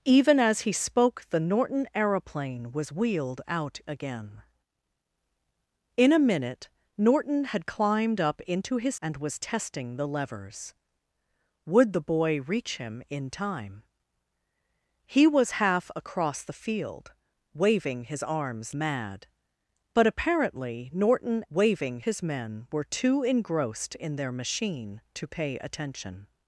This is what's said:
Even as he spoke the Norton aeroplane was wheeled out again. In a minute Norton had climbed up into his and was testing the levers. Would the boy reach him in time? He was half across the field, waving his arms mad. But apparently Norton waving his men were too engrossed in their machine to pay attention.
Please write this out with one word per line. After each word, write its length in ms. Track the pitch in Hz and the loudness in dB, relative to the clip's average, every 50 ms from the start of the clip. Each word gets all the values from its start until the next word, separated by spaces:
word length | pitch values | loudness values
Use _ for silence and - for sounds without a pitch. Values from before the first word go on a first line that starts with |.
| _ | _
Even 340 | 269 254 269 254 302 294 269 | 8 8 8 8 8 6 8
as 220 | 240 220 214 - | 6 4 4 2
he 100 | - 220 | 0 -2
spoke 520 | 185 - - - _ 240 240 247 - - - _ | -2 -2 -4 0 _ 4 4 4 2 -2 -8 _
the 100 | - 160 | 0 0
Norton 480 | 160 170 196 226 254 - 262 277 269 - - | 2 2 2 2 2 0 0 -2 -4 -2 -2
aeroplane 760 | 214 214 208 202 185 _ - - 151 139 131 127 120 120 120 | 0 2 2 2 0 _ -4 -6 -4 -4 -4 -6 -8 -8 -6
was 200 | 123 151 151 - | -4 -4 -4 -4
wheeled 500 | 143 170 233 240 208 160 135 127 131 - - | -2 -2 0 0 0 0 -2 -2 -6 -8 -6
out 320 | - 170 170 151 139 - - _ | -4 -4 -4 -4 -4 -8 -12 _
again. 540 | - 147 - - 135 123 113 107 104 104 107 - _ _ _ _ _ _ _ _ _ _ _ _ _ _ _ _ _ _ _ _ _ _ _ _ _ _ _ _ _ _ | -10 -8 -6 -6 -6 -6 -8 -10 -12 -14 -18 -20 _ _ _ _ _ _ _ _ _ _ _ _ _ _ _ _ _ _ _ _ _ _ _ _ _ _ _ _ _ _
In 160 | - 247 269 | 6 6 8
a 80 | 320 330 | 8 6
minute 500 | 285 240 196 147 127 120 - _ - - _ _ _ _ _ | 6 4 4 2 0 -4 -6 _ -16 -20 _ _ _ _ _
Norton 480 | - 208 226 262 302 - 262 294 285 277 | 4 4 6 6 4 2 0 0 0 0
had 220 | 254 - 196 165 | -2 -4 -4 -4
climbed 520 | - - - 214 208 214 214 220 226 226 190 | -6 -2 0 2 2 2 2 2 0 0 2
up 220 | 165 151 151 - | 0 0 0 -2
into 360 | - - 175 185 - - 254 | -6 -4 -4 -4 -2 -2 -4
his 180 | 240 220 269 - - | -2 -2 -2 -4 -2
and 160 | - 160 147 | -6 -6 -6
was 220 | 135 147 147 - - | -4 -6 -6 -6 -8
testing 580 | - - - 220 - - - 147 127 120 123 | -8 -6 -4 -4 -4 -6 -8 -8 -8 -8 -6
the 100 | 131 143 | -6 -4
levers. 680 | 143 143 147 139 - 120 101 98 95 - - - - _ _ _ _ _ _ _ _ _ _ _ _ _ _ _ _ _ _ _ | -4 -2 -4 -4 -6 -8 -12 -12 -14 -14 -14 -16 -16 _ _ _ _ _ _ _ _ _ _ _ _ _ _ _ _ _ _ _
Would 280 | 151 170 233 262 214 180 | 4 6 6 6 6 4
the 80 | 175 | -4
boy 380 | 151 - 165 160 160 160 156 143 | 0 0 0 2 2 2 2 0
reach 360 | 131 143 196 240 - - - | 0 -2 -4 -4 -2 -6 -8
him 240 | - 127 113 107 120 131 _ | -8 -8 -8 -8 -10 -10 _
in 220 | 143 143 135 131 | -8 -6 -6 -8
time? 500 | - - 202 202 190 135 104 98 98 104 _ _ _ _ _ _ _ _ _ _ _ _ _ _ _ _ _ _ _ _ _ _ _ _ _ | -6 -6 -6 -6 -4 -6 -8 -12 -14 -18 _ _ _ _ _ _ _ _ _ _ _ _ _ _ _ _ _ _ _ _ _ _ _ _ _
He 180 | _ - 269 294 | _ 4 6 6
was 260 | 320 294 285 240 - | 6 6 4 2 2
half 380 | - - 220 196 180 180 - - - | 0 0 2 2 2 0 -2 -6 -12
across 480 | 165 - - - 185 170 147 135 - - | -12 -12 -8 -2 0 0 0 -2 -4 -10
the 100 | - - | -12 -14
field, 600 | - - 226 220 208 151 104 80 - - - _ _ _ _ _ _ _ _ _ | -8 -6 -6 -4 -4 -4 -6 -10 -12 -16 -20 _ _ _ _ _ _ _ _ _
waving 500 | 143 185 208 226 190 - 147 123 123 120 | 2 4 4 4 2 0 -2 -6 -6 -6
his 160 | - 151 139 | -8 -6 -6
arms 540 | - 113 160 156 147 131 117 110 110 - - | -4 -4 -2 -2 -2 -4 -6 -8 -8 -8 -6
mad. 540 | 147 156 156 143 131 113 101 98 98 - _ _ _ _ _ _ _ _ _ _ _ _ _ _ | -4 -2 -2 -2 -4 -4 -8 -10 -12 -16 _ _ _ _ _ _ _ _ _ _ _ _ _ _
But 140 | 233 220 | 4 4
apparently 840 | 220 - - - 311 349 330 262 - - 131 131 123 117 117 123 131 147 | 4 2 0 -2 0 2 2 0 0 -2 -6 -8 -6 -8 -8 -10 -8 -2
Norton 520 | 185 202 214 254 - - 240 226 226 - _ | 0 4 4 4 2 2 -2 -2 -2 -4 _
waving 500 | 147 175 208 226 202 - 147 127 123 120 | 2 2 4 4 4 0 -2 -6 -6 -4
his 220 | 120 233 208 - | -4 -4 -4 -2
men 440 | 180 165 147 131 117 110 107 107 120 _ | -4 -4 -4 -4 -4 -6 -8 -10 -10 _
were 120 | - 151 143 | -4 -4 -4
too 400 | _ - - - 254 262 285 262 | _ -4 0 2 2 2 4 2
engrossed 680 | 233 262 240 202 - 165 160 139 113 107 - - - - | 2 2 0 0 0 0 0 0 -2 -4 -8 -10 -12 -10
in 200 | - - 160 147 | -10 -8 -6 -4
their 160 | 139 139 127 | -4 -4 -4
machine 680 | 123 123 123 - - - 226 208 170 131 110 101 101 107 _ _ _ | -4 -6 -6 -6 -4 -4 -4 -4 -4 -6 -8 -10 -12 -14 _ _ _
to 120 | - 170 | -12 -12
pay 300 | - - - 160 143 131 | -10 -6 -6 -4 -4 -4
attention. 680 | - - - - - 151 139 131 - - 101 90 95 101 _ _ _ _ | -6 -8 -10 -8 -8 -8 -8 -8 -10 -12 -12 -12 -12 -16 _ _ _ _